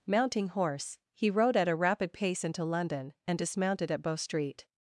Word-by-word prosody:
Mounting 215 0 +2
horse, 170 -8 -2 0.2
he 215 - +2
rode 225 +4 +4
at 185 -4 +5
a 170 - +3
rapid 180 +2 +2
pace 185 -3 -1
into 165 0 -2
London, 160 -4 -3
and 175 -1 +1
dismounted 185 0 -1
at 155 - 0
Bow 160 -1 -2
Street. 155 -3 -4
175 Hz, 185 wpm, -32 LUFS, 160-200 Hz, 0.2 s, at